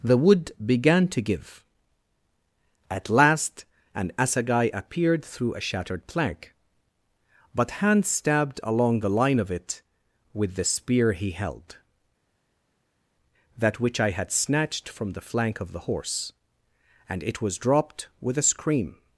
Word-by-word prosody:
The 125 +1 +5
wood 175 +4 +5
began 155 +11 +5
to 130 - -2
give 105 -5 -6 1.3
at 95 +2 -7
last, 145 +7 +5 0.3
an 90 -4 -4
assegai 125 -2 +2
appeared 165 - 0
through 120 -6 -5
a - - -9
shattered - - -5
plank, - - -4 1.0
but 120 0 -1
Hans 205 -1 +4
stabbed 150 -3 +1
along 115 +1 +2
the 105 -2 -2
line 125 +6 +3
of 100 -4 -2
it 90 0 -6 0.5
with 105 -3 -3
the 90 -1 -3
spear 120 -3 +2
he 100 +1 -5
held, 95 +3 -9 1.8
that 110 -1 0
which 120 -1 -1
I 105 -1 +3
had 90 - -6
snatched 155 +3 +1
from 105 -5 -7
the - - -11
flank 115 -2 -3
of 100 - -9
the - - -11
horse, - - -4 0.8
and - - -6
it - - -5
was 100 -4 -2
dropped 150 +4 0
with 125 +4 -4
a - - +2
scream. 140 - +2
120 Hz, 140 wpm, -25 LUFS, 105-150 Hz, 1.8 s, The